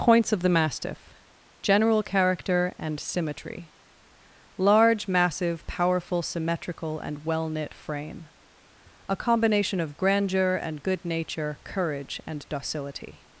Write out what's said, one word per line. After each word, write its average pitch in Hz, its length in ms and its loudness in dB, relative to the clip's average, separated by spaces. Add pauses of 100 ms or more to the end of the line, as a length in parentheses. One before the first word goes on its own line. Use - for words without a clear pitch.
POINTS 233 320 6
OF 190 60 0
THE 180 100 2
MASTIFF: 165 480 0 (640)
GENERAL 214 400 4
CHARACTER 185 800 0
AND 156 200 -4
SYMMETRY - 720 -6 (880)
Large, 214 500 4
massive, 175 600 0
powerful, 180 560 0
symmetrical 165 760 -4
and 147 240 -8
well 160 260 -2
knit 156 220 -4
frame. 151 560 -10 (800)
A 196 80 0
combination 214 640 2
of 151 180 -4
grandeur 190 600 2
and 151 220 -6
good 185 240 -2
nature, 160 580 -4
courage 147 600 -4
and 151 240 -8
docility. - 760 -8 (140)